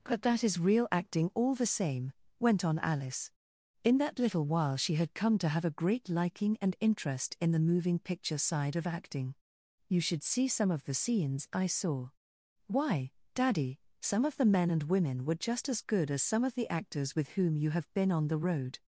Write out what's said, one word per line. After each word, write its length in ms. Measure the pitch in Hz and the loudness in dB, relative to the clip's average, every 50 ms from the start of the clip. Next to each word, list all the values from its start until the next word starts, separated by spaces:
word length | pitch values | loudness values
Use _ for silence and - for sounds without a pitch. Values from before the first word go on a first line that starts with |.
| _ | _
"But 200 | - 262 214 - | -2 -4 0 2
that 200 | 247 240 226 - | 0 2 4 2
is 160 | 214 175 175 | 0 2 2
real 280 | 165 190 214 233 240 - | 4 4 4 4 4 2
acting, 380 | 185 175 175 - - 165 160 185 _ | 0 -2 -2 0 0 0 0 0 _
all 200 | 226 240 262 269 | 0 0 0 0
the 120 | 247 247 | 0 0
same," 440 | - - - 196 151 131 127 127 135 - _ - - _ _ | 0 0 0 0 -2 -2 -2 -6 -8 -10 _ -20 -20 _ _
went 260 | 233 240 214 180 - | 2 2 2 4 2
on 140 | 165 156 156 | 0 0 0
Alice. 520 | - - 156 139 139 131 - - - - _ _ _ _ _ _ _ _ _ _ - | 0 0 0 -2 -2 -6 -8 -8 -10 -12 _ _ _ _ _ _ _ _ _ _ 2
In 140 | 233 247 269 | 2 4 4
that 200 | 285 302 - - | 2 0 0 -2
little 260 | 247 220 - 170 147 | -2 0 0 0 0
while 300 | 147 160 170 156 139 135 | 2 2 2 2 0 0
she 200 | 131 - - 151 | -2 -2 -2 0
had 180 | 151 165 156 _ | 0 0 -2 _
come 240 | - 202 226 220 | -2 2 2 2
to 120 | 196 - 156 | 2 2 0
have 140 | 147 165 165 | 0 0 -2
a 140 | 170 147 | -2 -2
great 320 | - 165 185 220 254 _ - | 0 0 0 0 -2 _ -2
liking 480 | 170 170 175 175 _ - 208 208 214 - | -2 0 0 -2 _ -2 -2 -2 0 0
and 160 | 202 190 180 _ | 0 -2 -2 _
interest 580 | - 220 214 - - 143 131 131 - - - _ | 0 0 0 0 -2 -4 -4 -4 -6 -8 -6 _
in 120 | 170 165 | 0 2
the 140 | 165 160 160 | 2 2 2
moving 340 | 165 175 180 170 180 175 170 | 2 2 2 2 0 -2 -2
picture 380 | _ - 180 - - - 156 | _ -6 -8 -6 -4 -6 -4
side 380 | 143 - - 165 147 143 143 143 | -2 -2 -2 0 -2 -2 -2 -2
of 120 | 170 151 | -4 -4
acting. 480 | 170 165 165 - - - 139 131 131 135 _ _ _ _ _ _ _ _ _ _ _ | -4 -6 -6 -8 -8 -6 -6 -6 -6 -8 _ _ _ _ _ _ _ _ _ _ _
"You 120 | 185 175 | 0 0
should 220 | 160 - 175 147 - | 2 0 -2 0 0
see 240 | - - 247 262 | 0 0 0 0
some 240 | 254 - - 214 185 | 0 0 0 0 0
of 140 | 170 143 - | 0 -2 -2
the 100 | - 135 | -4 -4
scenes 520 | - - - 240 214 160 135 135 139 - _ - | -2 -2 0 0 0 0 0 -2 -4 -4 _ -2
I 140 | 185 185 | -2 -2
saw. 420 | 180 - - - 180 143 131 123 131 _ _ _ _ _ _ _ _ _ _ _ | 0 -2 -2 0 -2 -2 -2 -4 -10 _ _ _ _ _ _ _ _ _ _ _
Why, 440 | - 196 269 302 302 196 139 131 131 _ - - _ _ | -2 -2 0 0 0 0 -2 -2 -6 _ -20 -20 _ _
Daddy, 440 | - 254 262 214 165 135 127 135 _ _ _ _ _ | 0 0 2 2 0 0 -2 -4 _ _ _ _ _
some 260 | - - 202 214 262 | -4 -2 0 0 0
of 120 | 302 - | 0 0
the 80 | - 262 | 2 4
men 260 | 214 196 185 175 170 | 4 6 4 4 2
and 120 | 170 160 147 | 0 0 0
women 420 | 147 185 196 175 139 127 127 127 | 2 2 2 2 0 -2 -2 -2
were 220 | 147 170 165 - | -2 -4 -2 -2
just 220 | 233 240 240 - - | -4 -4 -4 -2 -4
as 120 | 247 - | -4 -4
good 280 | - - 220 190 156 139 | -2 -2 0 0 0 0
as 140 | 143 139 - | 0 -2 0
some 200 | - 220 226 247 | 0 0 0 0
of 120 | 262 - | 0 -2
the 140 | 247 240 - | -4 -4 -2
actors 460 | 175 165 - _ - 147 139 135 - | -4 -6 -6 _ -4 -4 -4 -2 -2
with 140 | 160 147 - | -2 -4 -2
whom 260 | - 196 185 170 156 | 0 0 0 2 2
you 140 | 151 151 156 | 0 0 0
have 240 | 151 175 151 _ _ | 0 -2 -4 _ _
been 180 | 196 190 190 | 0 0 2
on 160 | 175 160 151 | 2 2 0
the 120 | 147 160 151 | 0 0 -2
road." 420 | 156 180 175 143 131 127 - - _ _ _ _ | 0 -2 -2 -2 -4 -6 -8 -12 _ _ _ _